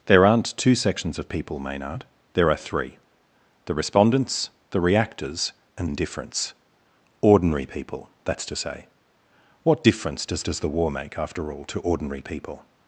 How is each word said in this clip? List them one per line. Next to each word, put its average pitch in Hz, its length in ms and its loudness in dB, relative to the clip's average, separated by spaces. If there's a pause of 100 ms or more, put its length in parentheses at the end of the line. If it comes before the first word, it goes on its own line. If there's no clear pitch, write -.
There 95 200 8
aren't 110 320 4
two 131 180 4
sections - 440 -4
of 78 100 -10
people, 76 300 -6
Maynard 69 460 -8 (280)
there 85 160 4
are 76 60 4
three; 65 420 -6 (680)
the 85 80 -4
respondents, 110 760 0 (200)
the 101 100 0
reactors, 87 720 -2 (260)
and 87 120 -4
indifferents 73 680 -6 (680)
ordinary 85 440 4
people, 67 460 -12 (140)
that's - 200 -4
to - 100 -10
say. - 320 -10 (760)
What 160 200 2
difference - 460 2
does 90 160 -6
does 82 160 -4
the 87 100 -2
war 80 220 0
make, 69 260 -8
after 76 360 -6
all 71 120 -12
to - 140 -10
ordinary 73 420 -2
people? 73 440 -12 (220)